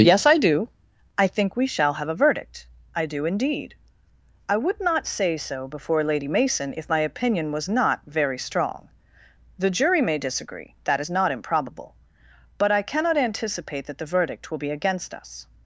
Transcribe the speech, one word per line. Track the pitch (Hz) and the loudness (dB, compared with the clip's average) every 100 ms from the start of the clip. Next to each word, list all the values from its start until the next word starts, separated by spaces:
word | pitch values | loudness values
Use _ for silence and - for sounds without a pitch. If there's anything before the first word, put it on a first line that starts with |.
"Yes, | 135 196 | 8 8
I | 294 320 | 6 6
do. | 214 151 226 _ _ _ _ | 4 2 -2 _ _ _ _
I | - 196 | 0 0
think | - 196 | 2 -2
we | - 262 | 0 -2
shall | - 147 | 2 0
have | 151 151 | 0 -6
a | |
verdict; | 165 285 185 - - - - - | 2 2 2 -8 -18 -20 -20 -10
I | 175 | -6
do, | 160 147 156 | -4 -2 -2
indeed. | 202 269 214 92 - - _ _ _ _ _ - | 0 -2 -2 -8 -16 -20 _ _ _ _ _ -2
I | 214 | 0
would | 285 - | 0 -2
not | 370 320 | 0 0
say | - - 185 160 | -4 -2 -2 -2
so | - 131 131 | -6 -8 -8
before | 120 - 156 | -10 0 0
Lady | 151 151 139 | 2 0 0
Mason | 185 262 - 139 | 0 0 -2 -4
if | 147 - | -8 -2
my | 160 | 0
opinion | 156 - 247 196 156 | 0 -2 0 0 -2
was | 151 156 | -4 -2
not | 233 180 127 - | 0 0 -2 -4
very | 151 143 127 | -2 -2 -2
strong. | - 185 147 - - _ _ - - _ - - | -4 -2 -2 -4 -18 _ _ -20 -20 _ -20 -2
The | 190 | -2
jury | 180 302 359 | 2 2 4
may | 202 151 | 2 0
disagree. | 139 - - 87 - _ - | -2 -6 -8 -14 -16 _ -2
That | 139 | -2
is | 151 | 0
not | 180 185 | 0 0
improbable. | 123 - 160 131 - - - _ _ - - - _ | -2 0 0 0 -12 -18 -20 _ _ -20 -20 -20 _
But | 208 | 2
I | 208 | 2
cannot | 202 302 339 311 | 0 -2 2 2
anticipate | 240 208 220 - - 143 139 | 0 -2 -6 -6 -8 -8 -8
that | 135 | -10
the | 151 | -2
verdict | 180 160 113 - | 0 0 -4 -8
will | 151 | -6
be | 143 | -4
against | 151 190 185 - | -2 0 -2 -6
us." | - - - - - | -14 -14 -18 -20 -20